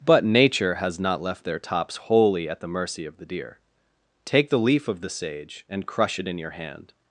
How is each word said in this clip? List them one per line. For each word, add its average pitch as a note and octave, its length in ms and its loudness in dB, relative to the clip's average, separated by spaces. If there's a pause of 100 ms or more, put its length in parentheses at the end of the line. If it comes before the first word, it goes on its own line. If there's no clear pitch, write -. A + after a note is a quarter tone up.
But D#3 200 6
Nature A2 520 4
has F2+ 240 -6
not F#2 220 -2
left F2+ 220 -8
their E2 160 -6
tops - 380 -6
wholly G2+ 520 4
at D#2+ 100 -6
the F2 80 -12
mercy F2 380 -6
of D2+ 120 -14
the F#2 80 -16
deer. D#2+ 340 -10 (640)
Take C#3+ 260 2
the C3+ 100 4
leaf C3+ 280 2
of F#2 140 -4
the F#2 80 -10
sage D2 600 -10
and F#2+ 180 -8
crush - 320 -2
it F#2+ 80 -6
in F2+ 100 -6
your D#2+ 140 -8
hand. D#2 420 -14 (180)